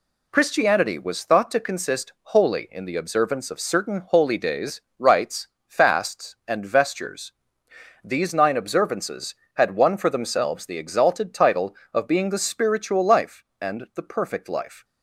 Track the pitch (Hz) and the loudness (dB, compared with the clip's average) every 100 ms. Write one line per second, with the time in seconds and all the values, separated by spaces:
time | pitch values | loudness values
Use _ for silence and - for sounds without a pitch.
0 | _ _ _ - 294 - 214 208 135 78 | _ _ _ 0 0 0 2 2 0 -2
1 | 87 87 - 170 233 233 220 190 - 131 | -6 -8 2 2 4 -4 -4 -6 -4 -4
2 | - _ - 214 170 87 58 92 92 85 | -6 _ 0 2 2 -2 -8 -12 -6 -6
3 | 82 113 113 135 - - - 170 208 196 | -2 -2 0 -2 -6 -10 -2 -2 -2 -8
4 | 185 170 147 110 85 71 120 - _ _ | 2 2 4 0 -2 -4 -8 -10 _ _
5 | 127 92 117 - - _ _ - 147 82 | 4 4 2 -10 -14 _ _ 2 2 2
6 | 107 - - _ - 110 98 131 139 - | -4 -12 -18 _ -8 -8 2 2 2 -4
7 | - - - _ _ _ _ - - _ | -12 -12 -18 _ _ _ _ -20 -20 _
8 | 104 131 185 160 151 127 101 175 202 104 | -6 -2 0 4 4 2 0 0 0 -4
9 | - 64 - - _ - 117 98 147 196 | -8 -10 -12 -16 _ 0 0 4 2 4
10 | 170 135 117 - 73 175 - 85 80 98 | -2 -2 -4 -2 -2 -4 -8 -10 -4 2
11 | 147 180 196 - 151 90 95 _ _ 113 | 2 2 -10 2 2 2 -4 _ _ -4
12 | - 170 190 196 - - 220 214 - 190 | 0 0 0 -4 -6 -2 -2 -2 -2 0
13 | 185 214 - - _ _ 95 107 127 - | 4 2 2 -14 _ _ -8 -8 -10 -14
14 | - - 190 107 - 78 - - _ _ | -8 -6 -4 -6 -6 -6 -6 -16 _ _